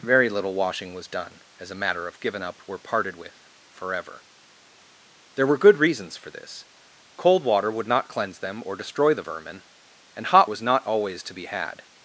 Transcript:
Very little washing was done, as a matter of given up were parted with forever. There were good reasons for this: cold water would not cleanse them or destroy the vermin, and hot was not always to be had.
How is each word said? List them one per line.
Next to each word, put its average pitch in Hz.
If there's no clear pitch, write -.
Very 123
little 98
washing 92
was 90
done, 87
as 90
a 95
matter 90
of -
given 104
up 90
were 95
parted 98
with 82
forever. 92
There 135
were 143
good 185
reasons 131
for -
this: -
cold 180
water 107
would 110
not 120
cleanse 98
them 101
or 98
destroy 143
the 104
vermin, 80
and 110
hot 185
was 104
not 127
always 104
to 95
be 90
had. 87